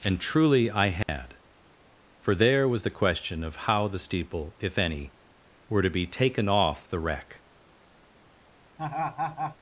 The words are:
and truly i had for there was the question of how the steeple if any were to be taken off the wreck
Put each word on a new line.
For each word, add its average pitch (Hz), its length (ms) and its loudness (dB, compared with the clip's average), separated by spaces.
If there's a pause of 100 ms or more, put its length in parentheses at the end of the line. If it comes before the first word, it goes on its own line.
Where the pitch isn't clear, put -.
and 95 160 0
truly 139 500 4
i 101 180 2
had 85 500 -4 (800)
for - 180 0
there 131 340 4
was 120 160 0
the - 80 -2
question 85 540 0
of 80 200 -8
how 104 240 2
the 98 120 -6
steeple 85 600 -6
if 95 180 -4
any 78 360 -2 (560)
were 104 120 2
to 92 80 2
be 87 160 -2
taken 127 440 0
off 95 400 0
the 87 100 -4
wreck 80 420 -6 (2250)